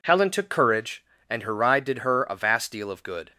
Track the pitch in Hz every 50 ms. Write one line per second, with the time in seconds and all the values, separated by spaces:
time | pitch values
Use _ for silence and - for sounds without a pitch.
0 | - - 175 185 196 190 190 208 196 - - 170 135 117 110 110 110 - - -
1 | _ _ _ _ _ _ 117 117 - 113 107 104 117 123 135 139 135 135 131 120
2 | 120 127 127 127 131 - 98 95 - 107 113 117 - - - 107 104 101 95 -
3 | _ 98 90 85 78 - _